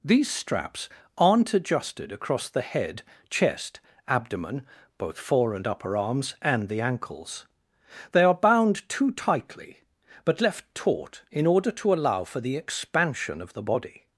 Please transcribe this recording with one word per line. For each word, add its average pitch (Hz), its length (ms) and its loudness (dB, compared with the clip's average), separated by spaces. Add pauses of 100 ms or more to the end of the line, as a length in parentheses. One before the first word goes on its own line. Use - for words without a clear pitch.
These 240 280 2
straps - 580 -6 (280)
aren't 214 360 4
adjusted - 580 -2
across - 380 -4
the 131 120 -2
head, 95 420 -6 (260)
chest, - 500 -2 (280)
abdomen, 117 580 -4 (320)
both 85 200 -6
fore 123 360 2
and 95 140 -4
upper 101 280 -4
arms 117 460 -2
and 113 280 0
the 107 120 -2
ankles. 113 640 -6 (640)
They 180 120 6
are 180 100 8
bound 214 560 4
too 277 220 0
tightly, - 720 -4 (440)
but 165 160 2
left - 320 0
taut - 580 -2
in 151 160 0
order 190 240 4
to 196 220 0
allow 131 300 0
for 127 180 -8
the 127 140 -4
expansion 147 840 -2
of 92 120 -12
the 107 100 -8
body. - 420 -2 (120)